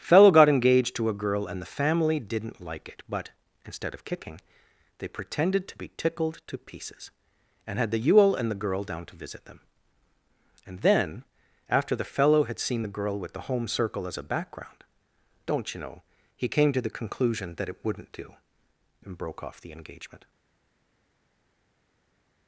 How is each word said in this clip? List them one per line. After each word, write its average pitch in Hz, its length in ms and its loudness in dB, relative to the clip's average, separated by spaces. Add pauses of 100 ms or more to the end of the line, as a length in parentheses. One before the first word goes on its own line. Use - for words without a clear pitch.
Fellow 196 300 10
got 156 180 10
engaged 127 460 4
to 113 140 0
a 107 40 -2
girl, 101 320 0
and 92 160 -6
the 92 40 -8
family 156 540 0
didn't 110 400 -6
like 82 300 -10
it, - 180 -20
but, 95 220 -6 (360)
instead - 280 -8
of - 100 -16
kicking, - 380 -10 (560)
they 98 100 -8
pretended 185 600 -4
to - 100 -18
be 92 180 -12
tickled 160 520 -4
to - 100 -8
pieces, - 540 -16 (560)
and 101 100 -6
had 113 140 0
the 113 80 0
yule 196 360 6
and 117 140 -2
the 107 60 -2
girl 98 280 -2
down 85 220 -8
to - 100 -20
visit 80 300 -14
them. 78 160 -20 (1040)
And 92 140 -12
then, 113 440 2 (460)
after 135 260 0
the 107 80 -6
fellow 151 420 2
had 110 140 -8
seen 117 240 -2
the 110 60 -4
girl 101 320 -4
with 90 140 -8
the 92 80 -8
home 120 260 -4
circle 107 400 -2
as 87 100 -8
a 71 60 -8
background, - 600 -8 (600)
don't 107 300 -4
you 85 60 -8
know, 69 220 -10 (340)
he 127 100 -4
came 147 260 4
to 127 80 0
the 117 80 -4
conclusion 104 680 -2
that 90 140 -6
it - 140 -12
wouldn't 107 300 -6
do, - 220 -14 (680)
and 95 120 -12
broke 82 260 -8
off 67 180 -12
the 78 120 -14
engagement." 78 520 -18 (2250)